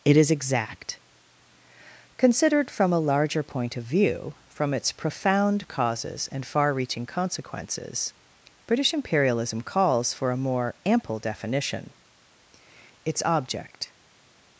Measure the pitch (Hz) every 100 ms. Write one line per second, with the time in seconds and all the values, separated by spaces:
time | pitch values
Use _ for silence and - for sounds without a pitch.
0 | 143 147 147 151 131 127 107 - - -
1 | _ _ _ _ _ _ _ - - -
2 | - - 254 233 311 294 269 - 190 170
3 | 156 139 151 160 143 131 120 127 113 165
4 | 190 87 - - _ - 147 131 - -
5 | 156 - 196 196 202 202 175 - 120 117
6 | - 113 - 135 127 151 147 135 127 -
7 | 123 - 185 - - 107 - - - -
8 | - - _ _ - _ - 240 269 311
9 | - 156 135 117 117 113 - 190 185 123
10 | 123 - 131 127 135 127 120 - 190 233
11 | - 110 110 107 107 135 - - - -
12 | _ _ _ _ _ - - - - _
13 | - 151 - 165 131 101 - - - _
14 | _ _ _ _ _